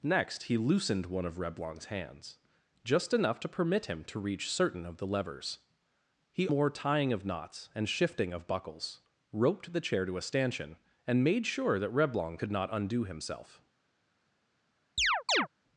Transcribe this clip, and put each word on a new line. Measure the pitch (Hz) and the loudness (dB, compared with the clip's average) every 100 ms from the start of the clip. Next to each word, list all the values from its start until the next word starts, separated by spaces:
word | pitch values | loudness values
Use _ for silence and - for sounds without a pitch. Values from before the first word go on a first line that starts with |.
Next | 143 180 - - | 2 2 0 -6
he | - 117 | 0 2
loosened | 117 101 - 98 | 4 2 2 0
one | 87 92 | 0 -2
of | 87 85 | -2 -2
Reblong's | 85 82 82 80 | -6 -4 -8 -8
hands, | - 101 67 67 - - _ _ _ _ | -6 -6 -6 -12 -18 -18 _ _ _ _
just | 113 156 - | 2 2 4
enough | 240 139 117 | 4 4 2
to | 170 | -4
permit | - 170 185 | 0 2 2
him | - 80 | 0 -6
to | 82 110 | -4 -4
reach | 101 95 - | -2 -2 -2
certain | - 180 87 | 2 0 0
of | 85 85 | -10 -6
the | 95 | -2
levers. | 101 90 69 - - _ _ _ _ _ _ _ | 0 -2 -6 -10 -10 _ _ _ _ _ _ _
He | - 180 | -2 2
more | 143 147 | 4 2
tying | - 143 147 139 | 0 0 2 4
of | 107 | 2
knots | 95 85 80 - - | 0 -4 -6 -14 -10
and | 110 107 | -2 -2
shifting | - 170 - 92 | 2 0 2 -2
of | 87 82 | -2 -2
buckles, | 95 - 78 - - _ _ _ | -4 -4 -10 -10 -10 _ _ _
roped | 107 127 196 - | 2 2 2 -4
the | 170 | -4
chair | - 101 | 0 0
to | 92 90 | 0 -2
a | |
stanchion, | - 135 131 - 76 80 _ _ - | -2 0 0 -2 -10 -12 _ _ 2
and | 123 | 4
made | 135 233 220 | 4 2 0
sure | - 262 101 | 0 2 2
that | 101 | 2
Reblong | 123 151 110 82 85 | 2 2 2 -2 -4
could | 110 | -2
not | 101 92 | 0 0
undo | 107 98 120 101 | 0 0 0 -2
himself. | 80 - 67 - - _ _ _ _ _ _ _ _ _ _ _ _ _ - 1077 740 480 622 208 _ _ | -6 -8 -8 -10 -20 _ _ _ _ _ _ _ _ _ _ _ _ _ -2 0 0 2 2 0 _ _